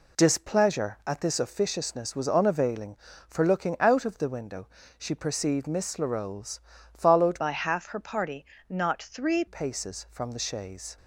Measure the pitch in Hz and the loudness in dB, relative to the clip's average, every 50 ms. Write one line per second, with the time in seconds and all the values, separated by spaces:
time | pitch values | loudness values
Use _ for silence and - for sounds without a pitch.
0 | _ _ _ - 165 160 - - _ - - 214 208 208 - 127 107 104 104 _ | _ _ _ 4 4 4 4 2 _ 0 4 4 4 4 4 0 -4 -4 -6 _
1 | _ - 143 - - 165 - - 123 - - - 202 196 - 175 151 - - 123 | _ -6 -4 -2 -2 -2 -2 -2 -4 -4 0 -2 -2 -2 -2 -6 -6 -6 -8 -8
2 | 117 - - 135 131 139 - 170 196 214 175 147 135 123 117 110 107 101 101 _ | -10 -6 -6 -4 -2 2 4 4 4 4 4 2 0 0 0 -4 -10 -12 -14 _
3 | - - - - - _ - - 160 170 190 185 - 180 170 - - 220 254 269 | -20 -20 -20 -20 -20 _ 0 2 4 4 4 2 2 -6 0 4 4 6 6 4
4 | - 226 190 _ 156 135 127 120 113 104 98 92 95 _ _ - - - _ _ | 2 -4 -4 _ -4 -4 -4 -6 -8 -8 -10 -12 -12 _ _ -20 -20 -20 _ _
5 | - - 156 - - 156 139 - - 151 143 139 135 151 160 180 185 - - - | -6 -6 -6 -2 -2 -4 -4 0 0 0 0 0 -2 -2 -4 -4 -4 -6 -4 -4
6 | 156 127 120 110 104 98 98 101 104 - - - _ - - - - - - - | -2 -2 -2 -4 -4 -6 -8 -10 -10 -12 -14 -14 _ -20 -20 -20 -20 -20 -14 2
7 | - 170 170 170 170 175 175 - 156 151 143 - - 165 165 180 - - - 214 | 6 6 8 8 6 4 2 0 -4 -4 -2 -2 -2 -2 -2 -2 -4 -8 -12 -12
8 | - - - 220 190 156 139 143 _ _ - - _ _ 185 180 180 170 - - | -10 -6 -4 -4 -4 -4 -6 -12 _ _ -20 -20 _ _ -4 -2 0 0 0 -2
9 | - - - - 254 311 330 339 339 - - - 156 135 120 - - 98 95 - | -6 -16 -12 -4 -2 0 0 0 -2 -4 -6 -6 -6 -6 -6 -6 -10 -10 -10 -12
10 | - - - - 123 120 120 120 - - - 107 98 92 95 92 - - - _ | -16 -16 -8 -8 -6 -6 -4 -6 -6 -6 -6 -8 -8 -10 -12 -14 -14 -16 -16 _
11 | - | -20